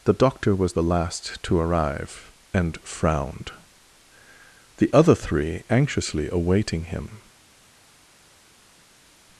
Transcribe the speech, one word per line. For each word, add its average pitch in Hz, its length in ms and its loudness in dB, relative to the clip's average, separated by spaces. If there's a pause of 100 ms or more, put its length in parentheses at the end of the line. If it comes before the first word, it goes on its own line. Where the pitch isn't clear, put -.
The 107 100 4
Doctor 123 420 2
was 92 180 0
the 82 120 0
last 85 600 -2
to 90 160 0
arrive, 82 720 -2 (220)
and 85 280 0
frowned 76 720 -2 (1300)
the - 160 2
other 147 220 8
three 82 520 -4
anxiously 107 640 0
awaiting 90 540 0
him. 82 380 -10 (2250)